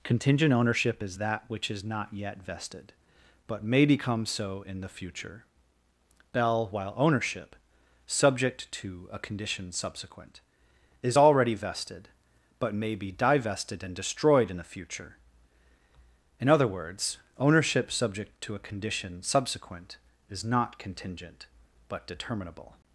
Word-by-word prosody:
Contingent 140 +5 +4
ownership 120 -2 +3
is 95 -2 -8
that 110 +1 -2
which 110 -1 -4
is 100 -2 -7
not 105 -1 -6
yet 100 -1 -9
vested, - - -11 0.5
but 105 -2 -7
may 130 +6 +6
become 125 -6 +2
so 100 -3 -4
in 95 -1 -10
the 95 - -10
future; 90 -2 -12 0.9
bell 115 -2 +2
while 100 -1 -5
ownership 140 -3 +1 0.5
subject 130 - +2
to 90 -2 -10
a - - -10
condition 100 -3 -6
subsequent 85 - -8 0.6
is 125 +3 +1
already 140 -5 +8
vested, 105 0 -8 0.5
but - - -2
may 110 +1 -3
be 95 -1 -8
divested 110 -3 +1
and 90 -1 -9
destroyed 115 +5 +4
in 90 - -8
the 85 - -10
future. 85 - -12 1.2
In 130 +5 +1
other 145 -5 +7
words 90 -1 -4 0.2
ownership 140 -2 +4
subject 105 -4 -3
to 105 - -7
a - - -10
condition 100 -3 -6
subsequent 95 -6 -2 0.3
is 100 0 -7
not 120 0 0
contingent 90 -2 -12 0.4
but - - -9
determinable. 95 -10 -9
110 Hz, 130 wpm, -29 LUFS, 95-125 Hz, 1.2 s, already